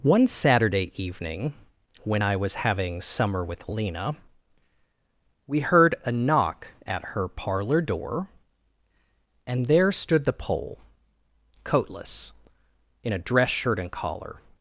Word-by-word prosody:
One 165 Hz, -, +6 dB
Saturday 115 Hz, -, +6 dB
evening 90 Hz, -, -7 dB, 0.5 s
when 105 Hz, -1 st, 0 dB
I 100 Hz, -1 st, +1 dB
was 100 Hz, 0 st, 0 dB
having 95 Hz, -6 st, -2 dB
summer 95 Hz, -2 st, +2 dB
with 85 Hz, +1 st, -11 dB
Lena 105 Hz, -, -5 dB, 1.3 s
we 150 Hz, +2 st, 0 dB
heard 165 Hz, +2 st, +5 dB
a 120 Hz, -, -2 dB
knock 130 Hz, +6 st, 0 dB, 0.2 s
at -, -, -5 dB
her 95 Hz, -, -5 dB
parlor 100 Hz, -, -2 dB
door, 175 Hz, +2 st, -5 dB, 1.2 s
and 125 Hz, 0 st, -3 dB
there 180 Hz, +6 st, +5 dB
stood 160 Hz, -6 st, +2 dB
the 130 Hz, -, +1 dB
Pole, -, -, -6 dB, 0.9 s
coatless, -, -, -1 dB, 0.7 s
in 115 Hz, -, -4 dB
a 100 Hz, -, -2 dB
dress 125 Hz, +8 st, +2 dB
shirt 120 Hz, -6 st, +1 dB
and 90 Hz, -1 st, -7 dB
collar. -, -, -9 dB
115 Hz, 125 wpm, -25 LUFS, 95-150 Hz, 1.3 s, One